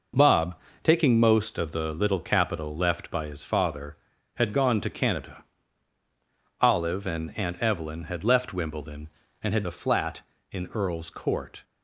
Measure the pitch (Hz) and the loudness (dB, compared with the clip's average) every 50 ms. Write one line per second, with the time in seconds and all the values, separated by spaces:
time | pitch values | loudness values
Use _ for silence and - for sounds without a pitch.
0 | _ _ - 131 143 143 107 82 80 87 87 _ _ - - _ _ - 165 175 | _ _ 2 4 6 6 6 4 2 -2 -6 _ _ -20 -20 _ _ 2 4 6
1 | - 135 117 113 117 113 113 110 101 - - - 85 80 82 82 80 80 78 80 | 6 4 6 6 6 6 6 4 2 -2 -4 -4 -4 -2 -2 -2 -2 -2 0 0
2 | 101 101 98 90 - - 104 95 90 - 90 82 80 76 76 80 90 87 85 - | 0 2 2 0 0 0 2 2 2 0 -2 -6 -6 -6 -2 0 0 0 0 0
3 | - - - 82 78 76 73 76 - - 110 101 92 85 73 71 71 73 73 _ | -6 -6 -6 -4 -4 -4 -8 -10 -6 -2 0 2 2 0 -2 -4 -10 -12 -12 _
4 | _ _ _ _ _ _ _ - 120 104 104 135 135 127 117 104 - - - - | _ _ _ _ _ _ _ -2 -2 0 2 0 2 2 2 0 -2 -4 -4 -2
5 | 131 117 95 78 73 - - - - _ _ _ _ _ _ _ _ _ _ _ | 0 0 0 -2 -4 -10 -18 -20 -20 _ _ _ _ _ _ _ _ _ _ _
6 | _ _ _ _ _ _ _ _ _ _ _ _ - 123 110 90 82 82 87 101 | _ _ _ _ _ _ _ _ _ _ _ _ 2 4 4 2 0 -2 -2 -2
7 | 98 98 82 82 80 80 - - 98 87 87 - 120 113 104 85 82 78 78 82 | -4 -4 -4 -4 -4 -6 -4 -4 -4 -4 -4 -2 -2 -2 -2 -2 -4 -8 -8 -8
8 | 82 80 90 82 90 110 127 120 - - - 90 82 78 73 76 76 76 73 73 | -8 -8 -8 -2 2 2 2 2 2 -2 -4 -4 -4 -4 -4 -6 -8 -8 -10 -10
9 | 76 76 _ _ _ _ _ _ - 107 101 110 101 90 - - - 131 120 95 | -12 -14 _ _ _ _ _ _ -4 -2 -2 0 -2 -4 -8 -6 -2 0 0 2
10 | 80 82 - - _ _ _ _ _ _ - 95 92 - - 110 98 92 85 82 | 0 -2 -6 -10 _ _ _ _ _ _ -8 -8 -8 -6 -4 -4 -2 -2 -2 -4
11 | 80 - _ - - 143 104 78 67 - - - _ _ _ _ | -8 -10 _ -6 -4 -2 -2 -2 -4 -10 -16 -20 _ _ _ _